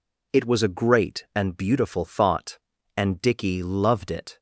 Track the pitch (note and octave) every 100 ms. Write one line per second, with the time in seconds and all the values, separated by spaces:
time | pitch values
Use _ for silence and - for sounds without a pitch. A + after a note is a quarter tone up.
0 | _ _ _ C3+ A#2 A#2+ G#2+ F2+ A#2 A#2+
1 | F#2 - - G#2 G2 F2 F#2+ C3 A2+ F#2
2 | E2 - G2 E2 - - _ _ _ -
3 | G2+ F2+ B2 A#2 G2 F#2 F2+ G2 G#2 A#2+
4 | F2+ E2 - -